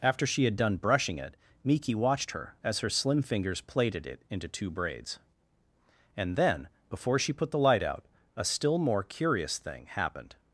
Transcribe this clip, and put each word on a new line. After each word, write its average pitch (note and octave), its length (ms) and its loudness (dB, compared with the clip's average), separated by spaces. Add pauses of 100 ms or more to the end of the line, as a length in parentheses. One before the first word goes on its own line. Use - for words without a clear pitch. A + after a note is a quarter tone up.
After C3+ 240 2
she C3+ 200 2
had A2 100 2
done G#2 220 2
brushing G2+ 400 2
it C#2 180 -10 (280)
Miki C#3+ 300 2
watched B2 380 0
her - 320 -10
as A2 160 -2
her G#2+ 100 -2
slim C#3+ 320 2
fingers F#2+ 380 -2
plaited F#2+ 460 -2
it B1+ 240 -10
into F2 180 -6
two F#2+ 220 -6
braids; D#2+ 480 -6 (960)
and F2+ 200 -2
then, F#2+ 320 2 (200)
before B2+ 300 0
she - 140 0
put D3+ 180 -2
the D#3 80 -2
light C3 240 6
out, C#2+ 240 -4 (300)
a G#2 80 -4
still D3+ 340 2
more A#2 240 2
curious G#2+ 560 -2
thing B1+ 280 -12
happened. D#2 500 -4 (180)